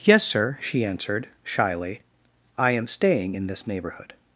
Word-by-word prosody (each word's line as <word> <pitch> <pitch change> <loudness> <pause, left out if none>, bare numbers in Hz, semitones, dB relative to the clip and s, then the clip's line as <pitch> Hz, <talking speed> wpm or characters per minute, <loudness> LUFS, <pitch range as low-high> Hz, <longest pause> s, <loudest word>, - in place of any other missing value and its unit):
"Yes, 215 0 +9
sir," 125 - +4
she 130 -3 -1
answered, 95 -4 -3 0.2
shyly, 90 +3 -2 0.5
"I 125 0 +4
am 120 -1 -1
staying 115 - +1
in 95 0 -5
this 95 +3 -4
neighborhood." 90 -5 -8
105 Hz, 150 wpm, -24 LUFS, 95-130 Hz, 0.5 s, Yes